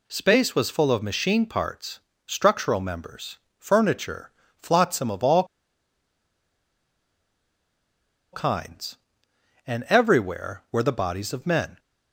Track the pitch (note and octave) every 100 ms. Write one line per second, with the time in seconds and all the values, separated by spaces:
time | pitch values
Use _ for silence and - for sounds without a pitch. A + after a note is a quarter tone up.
0 | _ - - A#3 B3 - A#2+ - D3 A#2
1 | G#2 - F#3 A3 A3 G2+ E2 - - -
2 | _ _ - - G3 G#3+ - G#2 F#2+ E2+
3 | - - - - _ _ - G#3 G#3 -
4 | - - - _ _ _ - E3+ F#3 -
5 | B2 F#2+ B2+ E3+ F3+ _ _ _ _ _
6 | _ _ _ _ _ _ _ _ _ _
7 | _ _ _ _ _ _ _ _ _ _
8 | _ _ _ - D3 F#2+ D#2+ E2 - -
9 | _ _ _ _ _ _ - A#2 - A3
10 | A3+ D3 F#2 E2+ F#2 F#2+ _ A#2 B2 A2+
11 | F2+ F2+ G#2 C3 F3 D#3+ F2+ F2 _ _
12 | _